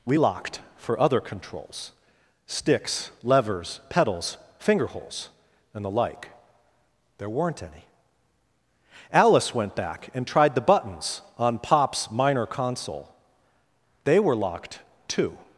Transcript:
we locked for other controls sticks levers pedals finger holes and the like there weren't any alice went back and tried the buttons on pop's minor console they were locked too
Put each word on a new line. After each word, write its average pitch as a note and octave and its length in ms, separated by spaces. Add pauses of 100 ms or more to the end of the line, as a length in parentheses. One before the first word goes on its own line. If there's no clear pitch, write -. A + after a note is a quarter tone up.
we C3+ 120
locked A#2 460 (160)
for - 220
other C3+ 220
controls - 720 (540)
sticks - 640 (120)
levers G#2+ 680
pedals G#2+ 480 (220)
finger G3+ 280
holes - 420 (460)
and G#2 100
the F#2+ 60
like G#2+ 400 (880)
there G2+ 100
weren't D3+ 340
any D#2 220 (1300)
alice F3 420
went G#2 200
back E2+ 380
and B2+ 140
tried D3+ 280
the B2+ 60
buttons G#2 640 (160)
on A#2 200
pop's - 520
minor B2+ 360
console B2 640 (960)
they D#3+ 140
were F3+ 160
locked F#2 460 (260)
too A#2+ 320 (200)